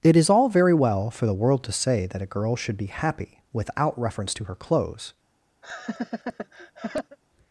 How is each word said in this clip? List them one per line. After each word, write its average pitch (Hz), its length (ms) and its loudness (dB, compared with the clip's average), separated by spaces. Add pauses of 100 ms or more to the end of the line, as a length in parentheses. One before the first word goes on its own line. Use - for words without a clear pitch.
It 160 120 8
is 165 160 6
all 240 180 6
very 180 240 6
well 117 380 2
for - 160 -2
the 104 60 2
world 123 300 2
to - 80 -8
say 107 360 0
that 95 160 -8
a 95 40 -8
girl 110 280 -2
should 107 220 -6
be 101 100 -6
happy - 520 -6 (140)
without 123 460 -2
reference 113 360 -4
to 85 100 -8
her - 100 -8
clothes. - 580 -4 (2250)